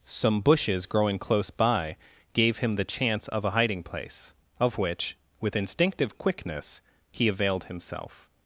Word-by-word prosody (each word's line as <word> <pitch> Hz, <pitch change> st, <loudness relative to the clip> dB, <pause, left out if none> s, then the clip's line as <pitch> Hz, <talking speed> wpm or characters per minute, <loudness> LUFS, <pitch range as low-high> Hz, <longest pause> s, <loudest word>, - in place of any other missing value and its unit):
Some 105 Hz, -1 st, +2 dB
bushes 105 Hz, -, +4 dB
growing 105 Hz, -1 st, +1 dB
close 105 Hz, -, 0 dB
by 110 Hz, -9 st, +1 dB, 0.4 s
gave 115 Hz, 0 st, +4 dB
him 120 Hz, -3 st, 0 dB
the 100 Hz, -1 st, -1 dB
chance 115 Hz, -3 st, -1 dB
of 110 Hz, -1 st, -3 dB
a 100 Hz, -, +1 dB
hiding 110 Hz, -5 st, +2 dB
place; 85 Hz, -, -10 dB, 0.3 s
of 125 Hz, -3 st, +2 dB
which, 85 Hz, 0 st, -2 dB, 0.2 s
with 105 Hz, -1 st, -2 dB
instinctive 135 Hz, -, +1 dB
quickness, -, -, -4 dB, 0.3 s
he 115 Hz, -, +2 dB
availed 95 Hz, -3 st, 0 dB
himself. 90 Hz, -1 st, -11 dB
105 Hz, 150 wpm, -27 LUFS, 95-115 Hz, 0.4 s, bushes